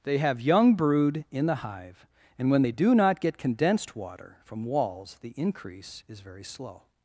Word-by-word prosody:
They 140 0 -1
have 140 -5 -2
young 210 - +5
brood 145 -2 0
in 140 +1 -3
the 160 -1 0
hive 95 -7 -14 0.3
and 130 +1 -1
when 140 0 +4
they 120 -3 0
do 180 - +2
not 190 -6 +4
get 160 -2 -3
condensed 155 - -2
water 90 -2 -15
from 110 +1 -12
walls 110 -8 -5
the 115 0 -15
increase 95 - -8
is 110 -2 -18
very 95 0 -20
slow. - - -14
135 Hz, 185 wpm, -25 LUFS, 100-155 Hz, 0.3 s, young